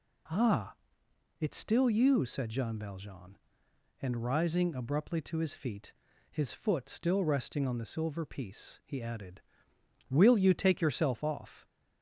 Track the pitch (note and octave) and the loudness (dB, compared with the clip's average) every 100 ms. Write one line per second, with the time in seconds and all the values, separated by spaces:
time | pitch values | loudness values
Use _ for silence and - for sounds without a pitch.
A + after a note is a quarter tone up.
0 | _ _ - E3+ A#3 D3 F#2+ - _ _ | _ _ -6 0 2 2 -2 -16 _ _
1 | _ _ _ _ D3+ - - A#3 C4 G#3+ | _ _ _ _ -4 -4 0 2 4 4
2 | C4 C4 B2+ - A2+ A#2 A#2 A2 G#2 F#2+ | 4 4 2 -2 -2 -2 -2 -4 -6 -8
3 | G2+ F#2 F2+ G2+ _ _ _ _ _ _ | -10 -14 -18 -20 _ _ _ _ _ _
4 | C3 A#2+ A#2 C#3+ E3+ F3 F3 C3+ A#2+ D3 | -4 -2 0 0 0 0 0 -2 -2 -4
5 | - E3 - D#3+ D#3+ - B2 G2+ - _ | -2 -6 -4 -4 -4 -4 -6 -8 -14 _
6 | _ _ _ - C#3+ - - D#3 - - | _ _ _ -4 -4 -2 -2 -2 -4 -4
7 | E3 G3 D#3+ C#3 - D3+ C3+ A#2+ A2 - | -2 0 2 0 -2 -2 -2 -2 -4 -4
8 | D#3+ D3 D#3+ - G#2+ - - - _ C3+ | -4 -4 -8 -8 -8 -8 -12 -14 _ -8
9 | A#2 A2+ F#2+ F2+ _ _ _ _ _ _ | -6 -8 -10 -16 _ _ _ _ _ _
10 | _ C3+ G#3+ A3+ F#3+ F3+ F#3+ F3+ D#3+ - | _ 6 8 8 6 4 2 2 0 2
11 | D3 A#2+ D3+ C#3+ A2+ - _ _ _ _ | -2 0 -4 -6 -10 -20 _ _ _ _